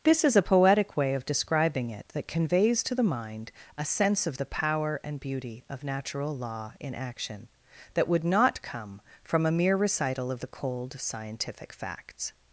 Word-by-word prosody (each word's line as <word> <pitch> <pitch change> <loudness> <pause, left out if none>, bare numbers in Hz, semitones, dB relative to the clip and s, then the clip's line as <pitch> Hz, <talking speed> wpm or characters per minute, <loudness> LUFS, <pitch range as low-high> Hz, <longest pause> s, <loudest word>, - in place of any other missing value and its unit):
This 320 0 +6
is 285 -6 +5
a 205 - +9
poetic 190 +2 +5
way 135 -2 +2
of 135 -2 -4
describing 150 -4 +1
it 105 -1 -12
that 150 - -4
conveys 180 +8 +3
to 255 - -2
the 250 - +2
mind 115 - -3 0.3
a 150 - -3
sense 200 +5 +3
of 155 -6 -3
the 140 - -4
power 155 -1 -1
and 150 -1 -7
beauty 130 -3 -7
of 140 -1 -9
natural 140 +1 -4
law 115 -4 -7
in 135 -3 -7
action, 120 -3 -7 0.4
that - - +2
would 170 -1 +2
not 205 +9 +4
come 105 -4 -10 0.2
from 160 -1 +1
a 160 - +3
mere 175 +4 +4
recital 135 -10 0
of 125 - -6
the - - -8
cold 125 0 -6
scientific 110 0 -6
facts. - - -7
145 Hz, 180 wpm, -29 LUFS, 125-175 Hz, 0.4 s, a